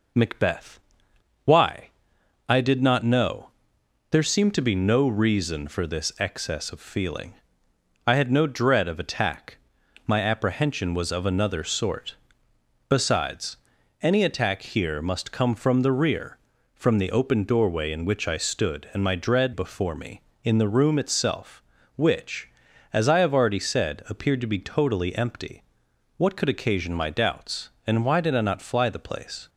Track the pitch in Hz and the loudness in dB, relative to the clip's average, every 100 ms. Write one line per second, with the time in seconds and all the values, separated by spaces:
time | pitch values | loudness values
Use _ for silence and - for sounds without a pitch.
0 | _ 120 113 - 92 85 - - _ _ | _ 0 0 2 0 0 -12 -20 _ _
1 | _ _ _ _ - 165 120 - - _ | _ _ _ _ 4 6 4 -2 -20 _
2 | _ _ _ _ - 127 127 135 131 127 | _ _ _ _ 0 2 4 4 4 4
3 | 117 123 104 - - _ _ _ _ _ | 2 2 0 -4 -14 _ _ _ _ _
4 | _ 156 151 - 208 196 123 95 95 120 | _ 0 2 2 2 2 0 0 2 4
5 | 139 104 110 104 82 78 73 - 82 80 | 2 2 2 2 -2 -6 -6 -6 -4 -4
6 | - - 98 - - 78 - - - 101 | -6 -6 -6 -6 -8 -6 -8 -12 -8 -4
7 | 92 76 - - _ _ _ _ _ _ | -4 -6 -12 -20 _ _ _ _ _ _
8 | - 131 131 135 156 123 123 123 85 82 | 0 0 2 2 2 0 2 2 0 -4
9 | 85 - 101 73 - - _ _ _ _ | -8 -2 -4 -4 -18 -20 _ _ _ _
10 | - 107 104 110 98 - 147 - 90 87 | -2 0 0 0 -2 -2 -4 -2 -4 -2
11 | 85 87 95 92 104 82 78 - 107 80 | -2 -2 0 0 0 -2 -6 -4 -4 -4
12 | - - _ _ _ _ _ _ _ 135 | -10 -18 _ _ _ _ _ _ _ 0
13 | - 104 69 - - - _ _ _ _ | 2 0 -2 -8 -12 -12 _ _ _ _
14 | 156 202 180 - 110 98 - 110 85 76 | 2 2 2 0 -2 -2 -2 -2 -2 -2
15 | 87 92 - - 123 113 131 127 131 131 | -4 -4 -6 0 0 2 2 2 2 2
16 | 160 92 - - _ _ _ _ 127 110 | 0 -2 -6 -18 _ _ _ _ 2 2
17 | 92 110 131 117 98 120 104 82 78 78 | 2 0 2 0 2 2 2 0 -2 -2
18 | 85 104 - 78 - - 98 73 - 101 | -2 -2 -2 -4 -4 -2 -2 -4 -8 -2
19 | 98 92 110 123 131 107 90 - 90 76 | 0 0 2 2 2 -2 -8 -4 -4 -4
20 | - - _ _ 113 110 107 117 147 151 | -10 -16 _ _ 0 2 4 4 2 0
21 | - - 110 87 - - _ _ _ - | -2 -2 -2 -4 -10 -20 _ _ _ 0
22 | 156 107 - - - _ _ - _ 110 | 0 0 -4 -12 -14 _ _ -20 _ 0
23 | 113 170 175 139 117 98 - 131 82 73 | 4 4 4 4 2 0 -2 0 -2 -4
24 | - 107 143 135 117 98 - - 147 101 | -10 -4 -2 -2 -2 -4 -2 0 0 0
25 | 90 - 120 - - - _ _ _ _ | -2 -2 -4 -6 -14 -14 _ _ _ _
26 | _ - 180 190 147 - 120 95 85 85 | _ -2 -2 0 -2 0 0 -2 -2 -4
27 | 78 78 107 - - - - _ - 113 | -2 0 0 -2 -10 -12 -12 _ 0 0
28 | 120 165 165 127 104 98 - 120 123 87 | 2 0 2 0 0 -2 -2 0 0 -2
29 | - - - - - | -10 -12 -10 -16 -16